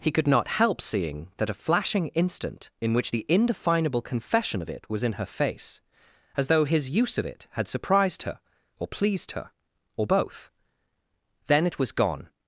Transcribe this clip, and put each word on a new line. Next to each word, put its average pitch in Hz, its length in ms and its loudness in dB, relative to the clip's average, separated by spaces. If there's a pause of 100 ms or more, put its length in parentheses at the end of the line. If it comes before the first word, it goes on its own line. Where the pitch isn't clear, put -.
He 160 100 2
could 147 160 2
not 135 200 4
help 220 340 0
seeing 82 460 -2 (100)
that 107 140 0
a - 20 -4
flashing 160 560 0
instant - 640 -2 (100)
in 113 120 0
which 120 180 0
the 113 200 -2
indefinable 165 720 2
confession 120 640 -2
of 80 80 -8
it - 180 -12
was 107 140 -2
in 113 120 0
her 101 100 -4
face, - 560 -4 (560)
as 135 100 0
though 160 180 4
his 143 240 0
use 208 300 0
of 90 80 -2
it - 280 -10
had 107 140 -2
surprised 190 580 0
her, - 160 -6 (380)
or 87 100 -4
pleased - 440 -2
her, - 200 -8 (440)
or 110 80 0
both. - 460 -2 (960)
Then 151 180 4
it 175 140 -2
was 131 140 0
gone. 82 360 0 (200)